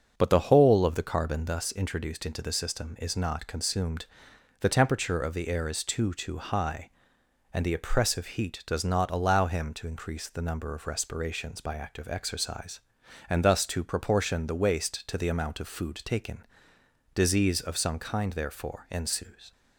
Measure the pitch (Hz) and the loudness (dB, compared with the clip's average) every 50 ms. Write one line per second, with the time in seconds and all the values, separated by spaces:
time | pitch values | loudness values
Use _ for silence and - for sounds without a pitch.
0 | _ _ _ _ 92 - 95 85 - - 139 143 143 131 113 98 90 82 82 90 | _ _ _ _ 4 6 6 4 8 8 8 10 10 10 8 6 6 4 2 0
1 | 85 - - 85 80 78 76 82 80 85 85 82 - - - 98 95 - - 82 | -4 0 -2 0 0 0 -2 -2 -2 -2 -4 -4 -4 -6 -2 -2 -2 -2 -2 -4
2 | 80 76 - - - - 78 - 80 85 78 - 85 85 - - 80 78 78 - | -4 -4 -8 -6 -8 -8 -8 -6 -6 -4 -4 -4 -4 -4 -6 -6 -8 -10 -8 -8
3 | 82 82 - 90 90 82 78 78 - - - 82 - - - 98 90 82 80 82 | -6 -4 -2 0 0 0 -2 -4 -6 -8 -6 -4 -4 -2 0 0 0 0 -2 -4
4 | - _ - - - - - - _ _ _ _ - 98 - 131 131 131 135 - | -8 _ -18 -20 -20 -20 -20 -20 _ _ _ _ 0 2 6 6 4 4 4 -2
5 | - - 90 80 64 80 87 92 80 - 87 85 82 78 78 - - - - - | 0 -2 0 0 -2 -2 -4 -4 -2 -2 -2 0 -2 -2 -4 -4 -4 -4 0 0
6 | 113 98 87 - - - 82 80 - - - 101 85 78 73 78 87 - _ _ | 0 0 0 -4 -6 -6 -6 -6 -6 -2 -2 0 0 -2 -4 -8 -12 -16 _ _
7 | _ _ _ _ _ _ _ _ _ _ - 90 85 87 82 - - - - 131 | _ _ _ _ _ _ _ _ _ _ -4 -2 0 0 0 -2 2 4 4 4
8 | 113 - - 107 - - - - 113 85 - - - - 85 78 90 90 92 92 | 4 4 0 -4 -6 -6 -4 -4 -4 -4 -6 -12 -6 -4 -2 0 0 2 2 2
9 | 92 - 87 90 90 92 95 98 95 85 87 85 78 76 76 - - 82 80 - | 2 2 0 0 2 4 4 4 4 4 0 -2 -2 -4 -6 -8 -8 -8 -8 -8
10 | - - 80 78 - - _ 85 82 82 80 80 80 76 73 78 - 76 76 - | -8 -8 -8 -8 -10 -8 _ -4 -2 -2 -2 -2 -4 -6 -8 -6 -6 -6 -4 -4
11 | - - 82 82 82 80 78 - - 78 80 - - 78 78 76 71 - _ - | -6 -6 -4 -4 -4 -4 -4 -6 -8 -10 -12 -8 -8 -8 -6 -6 -10 -10 _ -14
12 | 76 - - 90 - - - - - - - - - - - - _ _ _ _ | -8 -8 -8 -6 -6 -8 -6 -4 -6 -6 -6 -12 -12 -14 -16 -16 _ _ _ _
13 | _ - - - - - 87 87 85 98 92 - - - - 95 82 - - 85 | _ -20 -20 -20 -6 0 0 4 6 6 6 6 2 -2 -2 -4 -4 -2 -4 -4
14 | - - 107 101 - - - 82 80 78 82 87 101 101 87 76 - - - - | 2 4 2 4 4 0 -2 -2 -2 -2 0 2 2 2 2 0 -2 -6 -6 -8
15 | - - - 85 87 85 82 85 78 76 73 - 78 - - - 87 76 76 - | -8 -6 -4 -2 0 0 0 0 -2 -4 -6 -8 -10 -10 -6 -6 -6 -6 -6 -10
16 | - - 120 107 _ - - - - _ _ - - _ _ _ _ _ _ _ | -6 -4 -4 -4 _ -8 -12 -12 -16 _ _ -20 -20 _ _ _ _ _ _ _
17 | _ _ _ - 92 87 95 101 101 95 87 - - 85 80 - - 87 80 82 | _ _ _ 2 4 4 6 4 4 4 2 0 -4 -4 -4 -2 -2 -2 -2 -4
18 | - - - 107 104 95 85 82 76 69 - - - 76 - - - _ 92 87 | -6 -4 -4 -2 -2 -2 -2 -4 -4 -6 -6 -8 -8 -8 -8 -10 -12 _ -6 -6
19 | 80 78 - - 87 87 - _ - - _ _ _ _ _ | -4 -4 -4 -4 -6 -12 -18 _ -20 -20 _ _ _ _ _